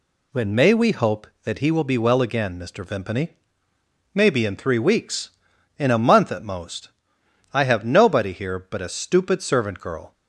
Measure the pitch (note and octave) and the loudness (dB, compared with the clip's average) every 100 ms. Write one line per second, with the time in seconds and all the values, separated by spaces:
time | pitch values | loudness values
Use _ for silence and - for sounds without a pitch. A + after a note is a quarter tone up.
0 | _ _ _ C3 G#2 G#2+ E3+ A3+ A#3 E3 | _ _ _ -4 -2 2 4 4 0 0
1 | A2 G#2 - _ - G#2+ D3 D#3+ C3+ B2+ | 0 -2 -8 _ -8 -2 -2 -2 -2 0
2 | A#2 C3 A#2 A#2 G2+ F2+ F2+ - F#2 G2 | 2 2 0 -2 -4 -6 -12 -14 -8 -8
3 | F#2+ A2+ E3 _ _ _ _ _ _ _ | -4 -4 -4 _ _ _ _ _ _ _
4 | _ F#3+ G#3 C3 G#2+ G2 C3+ A#2 C#3 G#3+ | _ 0 2 2 -2 -4 -2 0 2 0
5 | - - - _ _ _ _ - C#3 A#2 | -2 -10 -12 _ _ _ _ -4 0 2
6 | B2 G#3+ - F#2 G#2+ F#2 E2 - - _ | 6 4 4 -6 -8 -10 -10 -14 -16 _
7 | _ _ _ _ _ C#3 C3 A2+ A2+ D#3+ | _ _ _ _ _ -2 2 0 4 4
8 | A3+ C#3 G2+ F2+ F#2+ F#2 - G#2 F2+ - | 6 4 -2 -6 -6 -8 -8 -10 -8 -10
9 | - F3+ F#3 F#3 - C3 G#2 F#2+ F#2 E2 | 0 0 0 -6 0 -2 -2 -8 -10 -12
10 | E2+ _ | -14 _